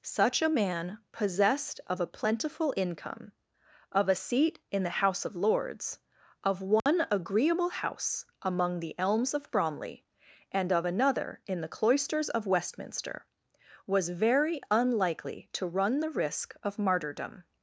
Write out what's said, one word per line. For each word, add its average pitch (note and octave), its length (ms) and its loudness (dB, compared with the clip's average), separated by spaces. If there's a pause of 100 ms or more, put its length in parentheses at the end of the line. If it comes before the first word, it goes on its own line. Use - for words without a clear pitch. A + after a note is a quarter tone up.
Such - 380 2
a D#4+ 80 4
man, F#3 480 0 (140)
possessed G3+ 760 0
of F3+ 140 0
a E3+ 60 0
plentiful B3 680 -2
income, - 580 -6 (580)
of F#3+ 180 2
a F#3+ 60 4
seat C#4 440 0 (120)
in G3 120 0
the F3 60 0 (120)
House G3 240 2
of F3 100 -4
Lords, F3+ 640 -2 (440)
of F#3+ 180 0
one A3 500 4
agreeable C4 580 2
house - 560 -6 (160)
among F3+ 380 0
the E3 180 -6
elms A3 360 0
of C#4+ 180 -4
Bromley, C#3+ 540 -2 (460)
and F#3 200 0
of E3+ 160 2
another G#3 600 0
in F3+ 140 -2
the D#3+ 60 -4
cloisters C#4+ 600 0
of G#3+ 180 -2
Westminster, - 800 -4 (600)
was F#3+ 220 0
very C4 520 2 (100)
unlikely G#3+ 840 0
to - 140 -4
run G3 320 0
the D#4 100 -2
risk E3+ 540 -4
of G3+ 160 -4
martyrdom. F3 640 -2 (200)